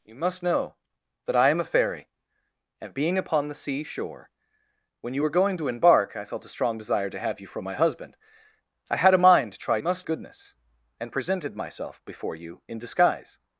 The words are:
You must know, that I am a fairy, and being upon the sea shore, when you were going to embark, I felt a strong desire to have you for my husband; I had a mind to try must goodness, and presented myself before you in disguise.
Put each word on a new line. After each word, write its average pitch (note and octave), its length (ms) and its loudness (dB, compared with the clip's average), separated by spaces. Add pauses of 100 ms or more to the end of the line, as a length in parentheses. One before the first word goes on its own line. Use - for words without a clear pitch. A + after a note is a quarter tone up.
You A2 120 -20
must F3 280 -2
know, C#3+ 320 0 (500)
that B2 100 -2
I B2+ 140 6
am D#3+ 100 2
a E3 60 -2
fairy, G2+ 420 0 (720)
and G2 140 -12
being D#3+ 240 0
upon D#3+ 300 0
the D3 80 -8
sea C#3+ 280 -4
shore, E2 460 -8 (720)
when B2 140 -8
you C#3+ 80 0
were D3+ 80 2
going F#3 280 2
to D3+ 120 -2
embark, A#2+ 460 6
I G#2 100 -6
felt A2+ 180 -8
a A2 60 -10
strong A#2 280 -2
desire G#2+ 320 -2
to F#2+ 100 -6
have G#2+ 200 -4
you G2 80 -12
for A2 140 -8
my F#2+ 120 -6
husband; B2 440 -2 (720)
I A#2+ 80 0
had F#3 160 6
a F#3 40 4
mind E3+ 360 6
to - 40 -16
try A2+ 220 -2
must F3+ 280 -4
goodness, - 540 -8 (440)
and A#2+ 120 -2
presented C#3 460 -4
myself D#2+ 480 -8
before F2 320 -6
you E2 320 -12
in A2+ 100 -8
disguise. A#2+ 600 0 (200)